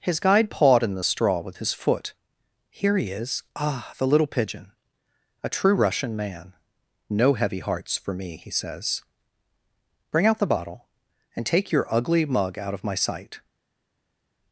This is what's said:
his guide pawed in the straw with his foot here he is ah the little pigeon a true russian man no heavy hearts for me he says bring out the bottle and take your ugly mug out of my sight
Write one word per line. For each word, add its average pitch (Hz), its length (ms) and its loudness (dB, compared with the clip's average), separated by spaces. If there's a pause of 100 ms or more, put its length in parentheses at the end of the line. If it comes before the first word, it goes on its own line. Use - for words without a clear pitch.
his 170 180 -2
guide 202 300 4
pawed 131 320 6
in 101 140 0
the 92 100 -4
straw 95 380 0
with 95 160 -12
his - 160 -6
foot - 400 -2 (560)
here 202 260 0
he 110 160 -2
is 110 320 -6 (100)
ah 143 440 -4
the 131 100 0
little 147 200 4
pigeon - 440 -4 (720)
a 120 60 -2
true 196 260 2
russian 113 420 0
man 95 380 -8 (560)
no 117 240 4
heavy 104 240 -2
hearts 90 400 -4
for - 160 -6
me 90 220 -8
he - 160 -14
says 85 500 -6 (1120)
bring 180 160 4
out 220 100 2
the 151 160 2
bottle 87 380 -4 (440)
and 113 120 -6
take - 260 0
your 139 200 2
ugly 156 340 2
mug 101 320 0
out 101 160 -4
of 95 100 -8
my 104 100 -2
sight 92 460 -6 (1120)